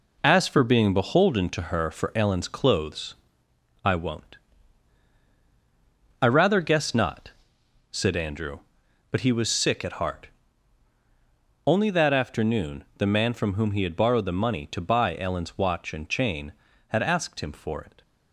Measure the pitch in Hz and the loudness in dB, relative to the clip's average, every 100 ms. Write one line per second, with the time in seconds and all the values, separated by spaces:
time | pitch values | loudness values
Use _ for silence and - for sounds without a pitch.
0 | _ _ 143 180 - - 120 120 104 95 | _ _ 4 4 4 2 4 4 6 2
1 | - 170 196 110 85 - 82 85 80 - | 2 4 4 2 -2 -4 -4 -2 -4 -4
2 | - 110 104 92 - - 139 92 78 - | -4 0 0 0 -4 0 2 2 -2 -10
3 | - - _ _ _ _ _ _ 101 87 | -14 -16 _ _ _ _ _ _ 0 0
4 | 82 78 - - _ _ _ _ _ _ | -4 -10 -16 -20 _ _ _ _ _ _
5 | _ _ _ _ _ _ _ _ _ _ | _ _ _ _ _ _ _ _ _ _
6 | _ _ 123 139 190 202 160 156 - 117 | _ _ 4 4 4 2 2 0 0 0
7 | 90 - - _ _ _ _ _ _ - | 0 -4 -20 _ _ _ _ _ _ -2
8 | 101 85 80 73 76 71 _ _ _ _ | -2 0 -6 -8 -10 -10 _ _ _ _
9 | _ 110 127 117 110 - 160 113 90 - | _ -2 0 0 0 0 -2 -2 -6 -6
10 | 78 - - _ _ _ _ _ _ _ | -6 -6 -20 _ _ _ _ _ _ _
11 | _ _ _ _ _ _ - 180 214 175 | _ _ _ _ _ _ 0 2 2 2
12 | 151 135 123 - 110 117 76 71 - - | 2 2 -2 0 0 0 -2 -8 -16 -2
13 | 101 104 117 117 107 98 110 101 92 80 | 0 2 0 0 -2 0 -2 0 -2 0
14 | 113 123 92 90 117 90 71 - 85 120 | 2 2 0 -2 -2 -4 -8 -10 -2 0
15 | 110 80 92 90 85 - 95 85 - 78 | 0 -2 -4 -4 -6 -2 -2 -2 -6 -12
16 | 78 - 127 76 73 - _ _ _ 110 | -6 -4 -2 -4 -12 -18 _ _ _ -2
17 | 101 175 - - 78 - - 76 - _ | 0 -2 -4 -10 -10 -10 -8 -10 -12 _
18 | _ _ _ | _ _ _